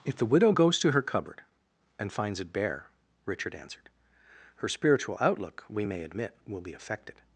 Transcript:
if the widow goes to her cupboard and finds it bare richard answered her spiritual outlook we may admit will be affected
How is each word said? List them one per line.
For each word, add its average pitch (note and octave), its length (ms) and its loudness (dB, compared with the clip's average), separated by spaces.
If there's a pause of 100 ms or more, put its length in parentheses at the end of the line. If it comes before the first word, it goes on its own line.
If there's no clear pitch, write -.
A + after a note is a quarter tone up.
if C3+ 120 -4
the B2 100 2
widow F3 260 6
goes E3+ 300 4
to D#3+ 120 4
her C3 100 2
cupboard - 400 -4 (560)
and G2 140 -6
finds G#2 280 -2
it E2+ 120 -8
bare F#2+ 380 -4 (360)
richard - 280 -6
answered - 360 -18 (680)
her - 120 -4
spiritual B2+ 520 2
outlook A#2 480 -2
we G#2+ 180 -2
may F#2 180 -4
admit F#2 340 -8 (100)
will G2 140 -8
be F2+ 120 -12
affected - 480 -12 (140)